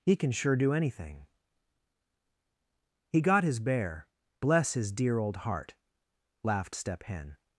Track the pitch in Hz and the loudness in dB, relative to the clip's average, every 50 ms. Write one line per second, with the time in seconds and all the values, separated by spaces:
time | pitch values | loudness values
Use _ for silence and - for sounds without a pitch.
0 | _ 180 196 - - 135 117 - - 143 135 123 135 135 143 160 165 135 - - | _ 2 2 4 2 -2 -2 0 2 2 2 4 4 2 2 2 0 -2 -2 -6
1 | 85 76 73 71 71 _ _ _ _ _ _ _ _ _ _ _ _ _ _ _ | -12 -12 -12 -16 -18 _ _ _ _ _ _ _ _ _ _ _ _ _ _ _
2 | _ _ _ _ _ _ _ _ _ _ _ _ _ _ _ _ _ _ _ _ | _ _ _ _ _ _ _ _ _ _ _ _ _ _ _ _ _ _ _ _
3 | _ _ - 160 156 190 190 202 185 160 127 113 110 131 131 123 104 87 80 78 | _ _ 0 2 4 4 4 4 4 2 0 0 0 0 0 0 0 -2 -6 -8
4 | - _ _ _ _ _ _ _ - 139 160 165 151 - - 131 110 101 101 113 | -14 _ _ _ _ _ _ _ 2 4 4 4 4 2 -2 -2 -2 -2 -2 0
5 | 127 123 117 113 107 104 98 90 - 117 95 78 - - - _ _ _ _ _ | 0 2 2 2 0 -2 -4 -4 -4 -4 -4 -4 -6 -12 -20 _ _ _ _ _
6 | _ _ _ _ _ _ _ _ - 113 104 98 90 - - - - 104 90 - | _ _ _ _ _ _ _ _ -2 -2 -2 -2 -2 -6 -10 -8 -6 -6 -8 -8
7 | - - 98 82 73 71 71 _ _ _ _ | -8 -10 -10 -10 -10 -12 -16 _ _ _ _